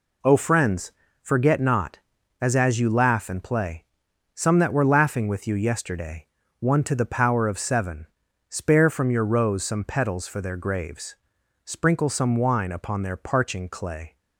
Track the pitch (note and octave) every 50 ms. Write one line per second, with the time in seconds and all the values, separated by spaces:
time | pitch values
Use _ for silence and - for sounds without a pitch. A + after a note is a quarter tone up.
0 | _ _ _ _ - C3 C#3+ C3 - - E3 E3 D3 A2+ F#2 F2 - - _ _
1 | _ _ _ _ _ - C#3+ B2+ B2 D3+ D#3 - C3 C3 B2 G#2 D#2+ - - _
2 | _ _ _ _ _ _ _ _ B2 B2+ A#2+ C3 B2+ B2+ A#2 A#2 A#2+ A2+ A2 A#2+
3 | B2 B2+ A#2 G#2 - - F#2 F#2 - - B2 A2+ G2+ E2+ E2 D#2+ _ _ _ _
4 | _ _ _ _ _ _ _ - - E3 E3+ F3 F3 C3+ G#2+ C#3+ C#3+ C3+ C#3 C#3+
5 | D3+ C#3+ - B2+ A2 G#2 G2+ G2 - A2 G#2 G2+ G#2 A#2 A#2 - - - F2+ E2+
6 | E2+ D#2 D#2+ E2 _ _ _ _ _ _ _ _ A#2+ B2 C#3 D3+ C#3+ - C#3+ B2
7 | A#2 - - - B2 B2 A#2+ A#2+ A2+ G#2+ G2 - - - C3 A#2 G2 F2+ D#2+ D#2
8 | D#2 _ _ _ _ _ _ _ _ _ - - - - D3+ D#3 D#3+ D#3+ - -
9 | C3+ B2+ B2 A#2 A2 G#2 A2+ A#2 A#2 G#2+ G2+ F#2+ - - A2+ G#2 G2 - - C#3
10 | B2+ A2 F2+ F2+ - - - G2+ F2+ F#2 F#2 F2+ F2 G2 G2 F#2 D#2+ D2+ E2 -
11 | - - - _ _ _ _ _ _ _ _ _ _ - - _ - D#3+ E3+ -
12 | D#3 C#3+ - - C3+ B2 A#2 A#2 A#2+ B2+ B2+ A2+ F#2+ F2+ F2+ - - - G#2 G2+
13 | G2 F#2 F#2 - _ - - B2+ B2 - - F#2+ F2+ F2 - - - F2 E2 D#2
14 | E2 D#2+ _ _ _ _ _